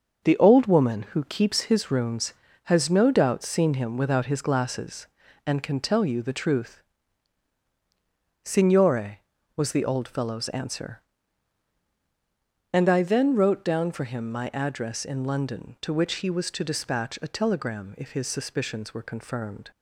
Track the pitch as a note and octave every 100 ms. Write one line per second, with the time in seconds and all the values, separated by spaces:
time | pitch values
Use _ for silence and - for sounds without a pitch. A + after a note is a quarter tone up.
0 | _ _ - D#3 F#3 B3+ A3+ E3+ B2 G#2+
1 | - D#3+ C#3 - G#3 - - A3 - C3
2 | A#2 A2+ - _ _ _ - E3+ C#3+ F#3
3 | B3 B3+ C3+ - - - D#3+ C3+ A#2 A#2+
4 | C3+ C3 B2 C#3 - C3 B2+ - - -
5 | - _ _ _ - C#3+ - C3+ - A3
6 | F#3 A#2+ A#2+ C3 E3+ C3+ A2+ - _ _
7 | _ _ _ _ _ _ _ _ _ _
8 | _ _ _ _ - - F#3+ F#3+ F#3 A#2+
9 | G#2 G#2 _ _ _ - D3 D3 B2 C3
10 | A#2 - A#2 A2+ - C3 C3 - - A2+
11 | _ _ _ _ _ _ _ _ _ _
12 | _ _ _ _ _ _ _ F3+ F3+ F3+
13 | F3 A3+ C#4 B3 G3 G3 - E3 E3+ -
14 | B2+ B2 A2+ A#2+ B2 C3+ C#3 C3+ A2+ A2+
15 | - C3+ C3 C#3 C3+ A2+ - - - D#3
16 | E3+ - F#3 F3 F3 - D#3+ D3 - B2
17 | A2+ - - - A3 F3 B2+ G#2+ F#2+ -
18 | C3+ C#3 B2+ - - - B2 A2 G#2+ A2+
19 | - A2+ - B2 G#2+ G2+ - _